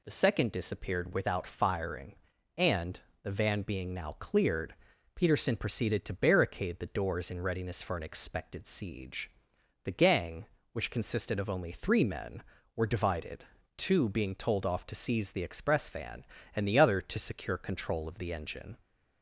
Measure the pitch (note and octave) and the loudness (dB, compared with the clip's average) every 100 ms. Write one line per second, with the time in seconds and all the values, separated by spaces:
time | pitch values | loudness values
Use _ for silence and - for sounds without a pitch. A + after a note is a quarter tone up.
0 | - - F#3+ - A#2+ F#2 - - - F2+ | 0 4 4 4 0 0 -2 -4 -4 -4
1 | F2 G2 G2+ F2+ - - G2+ F2 E2 C2+ | -2 -2 0 -2 -4 0 0 0 -4 -8
2 | C#2 - _ _ _ - F3+ F#2+ F2 G#2+ | -12 -18 _ _ _ 0 2 2 -2 -8
3 | _ _ G#2+ G2 G#2+ G#2 G2 G2 F2+ F2+ | _ _ -6 0 0 0 -2 -4 -4 -6
4 | D#2 - - G#3 D#3 D#2+ D#2 - - _ | -8 -10 -2 2 2 0 -4 -12 -20 _
5 | _ - E3+ D3+ - A#2 G#2+ - A2+ G#2 | _ -2 2 2 2 -2 0 0 2 0
6 | - F2+ C#3+ F#3+ B2+ - F#2 E2+ F2 A2 | -2 0 4 4 4 -2 -6 -6 -6 -2
7 | G2 F2 F2 F2+ F#2 F2+ F2+ F2 - F2 | 0 0 -2 -2 -4 -4 0 0 0 -6
8 | D#2 - - D#2+ - - - - F#2 C2 | 0 2 2 -2 -8 -6 0 0 -2 -10
9 | C2 - - _ _ _ _ _ - - | -10 -10 -10 _ _ _ _ _ -10 2
10 | F3 C#3+ E2+ E2 - _ _ A2+ - A#2+ | 4 4 0 -10 -14 _ _ -6 -4 0
11 | - A2+ - G2+ G2 F#2 E2+ - - A#3 | 2 2 0 0 -2 -4 -6 -6 2 4
12 | A#2+ D2+ A1 - - _ _ - A2+ G#2 | 2 -2 -10 -14 -18 _ _ -4 -2 2
13 | G2+ F2 - - - _ _ - - F#3+ | 0 0 -6 -14 -16 _ _ -6 2 4
14 | A2+ G#2+ G2 F#2+ - G2+ F#2+ F2+ - - | 4 2 -2 -2 0 0 0 -2 0 2
15 | - A2+ G2+ G2 E2+ - - D3+ - D#2+ | 4 2 0 -2 -2 -2 2 2 2 -2
16 | B1 A#1 - - - - G2+ A2+ D3 F#2+ | -12 -14 -16 -20 -8 -4 2 6 6 4
17 | - - - - - F2+ - F#2 - E2+ | 0 2 2 2 -4 -4 -4 -6 -4 -4
18 | D#2+ E2 F2 D#2+ D2+ - E2+ A#2 _ _ | -4 -6 -6 -6 -6 -10 -12 -16 _ _
19 | _ _ | _ _